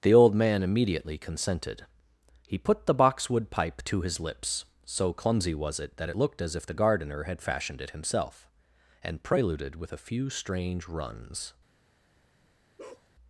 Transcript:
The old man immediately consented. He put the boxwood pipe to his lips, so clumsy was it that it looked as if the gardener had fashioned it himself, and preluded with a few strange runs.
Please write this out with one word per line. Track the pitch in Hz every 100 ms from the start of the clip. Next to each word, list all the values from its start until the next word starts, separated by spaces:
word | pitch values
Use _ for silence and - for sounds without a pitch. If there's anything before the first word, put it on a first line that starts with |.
The | 101
old | 117 117
man | 104 110 101
immediately | 92 107 113 82 - 78
consented. | - 80 - 85 - 50 - _ _ _ _ - _
He | -
put | - 214 -
the |
boxwood | 135 131 - - 120 107
pipe | - 82 -
to | - 101
his | 87 85
lips, | 80 - - - - _
so | - - 92
clumsy | 85 113 113 87
was | 76 76 73
it | 73 -
that | 80
it |
looked | 90 101 -
as | 85
if | 82 -
the |
gardener | 82 107 104 76 73
had | 80 90
fashioned | - 67 - 69
it | 67
himself, | 85 - 107 69 - - _ _ _ _ _
and | - 80
preluded | - 143 107 76 69
with | 80 87
a | -
few | - 117 135
strange | - - 92 90 90 82
runs. | 80 65 55 55 - - _ _ _ _ _ _ _ _ _ _ _ _ - - - _ _